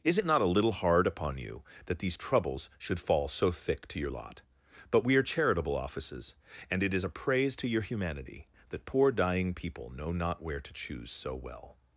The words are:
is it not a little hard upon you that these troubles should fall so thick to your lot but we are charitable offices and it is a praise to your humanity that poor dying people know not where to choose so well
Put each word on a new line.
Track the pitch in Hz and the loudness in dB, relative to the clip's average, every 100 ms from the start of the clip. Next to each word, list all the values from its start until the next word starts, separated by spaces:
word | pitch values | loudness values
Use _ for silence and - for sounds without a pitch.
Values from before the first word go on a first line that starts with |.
is | 151 170 | 2 2
it | |
not | 170 151 | 4 4
a | |
little | 95 95 110 | 4 4 4
hard | 98 90 85 | 2 4 6
upon | 92 - 76 65 | 4 0 -6 -6
you | 55 55 - - | -10 -12 -16 -20
that | - 90 | -6 -4
these | 95 - | -2 -4
troubles | - 127 80 65 - _ | 2 2 2 -4 -6 _
should | - 90 | -6 -4
fall | - 80 71 | 2 2 4
so | - 95 | 4 2
thick | 87 - 82 - | 0 -4 -4 -6
to | - | -6
your | 71 | -6
lot | 62 57 - _ _ _ - - | -8 -12 -18 _ _ _ -20 0
but | 117 | 2
we | 120 135 | 4 2
are | |
charitable | - - 143 87 76 69 | 2 0 2 2 0 -2
offices | 67 - - 64 - - _ - - | -4 -2 -2 -2 -10 -10 _ -20 -4
and | 92 | 0
it | 98 | 2
is | 92 | 0
a | 90 | -2
praise | - - 131 135 131 | -4 0 2 2 0
to | 127 | 0
your | 113 | 0
humanity | 101 113 90 69 65 50 - _ _ | -2 -4 -4 -6 -10 -16 -20 _ _
that | - - | -12 -2
poor | 131 135 | 4 4
dying | 107 90 90 92 | 6 2 2 0
people | 85 82 - 60 | -2 -8 -8 -12
know | 64 78 | -6 -4
not | 87 85 - | -2 -2 -4
where | 80 71 | -6 -8
to | - | -8
choose | - - 65 58 | -10 -10 -8 -4
so | - - | -4 -4
well | 65 62 60 - - _ | -6 -10 -14 -18 -20 _